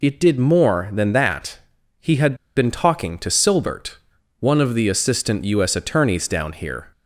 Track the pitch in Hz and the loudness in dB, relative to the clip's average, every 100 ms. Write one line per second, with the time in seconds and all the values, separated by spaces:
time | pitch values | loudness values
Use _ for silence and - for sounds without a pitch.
0 | 143 139 175 135 131 175 135 87 95 104 | -2 2 2 4 2 4 4 2 -2 -2
1 | 104 123 123 71 - - _ _ _ _ | 0 2 0 -2 -10 -18 _ _ _ _
2 | - 143 147 127 _ - 120 - 175 160 | -2 2 2 -2 _ 0 0 2 0 0
3 | 87 85 98 - - 190 - - - - | -6 -8 -4 0 2 0 -2 -8 -14 -18
4 | _ _ _ _ 123 151 135 117 107 95 | _ _ _ _ 0 2 0 0 0 0
5 | - 117 - 104 101 104 92 92 - 156 | -2 -2 -2 -4 -2 0 0 -2 -2 0
6 | 135 87 - 85 78 - 78 62 - _ | 0 0 -2 -4 -6 -8 -10 -10 -14 _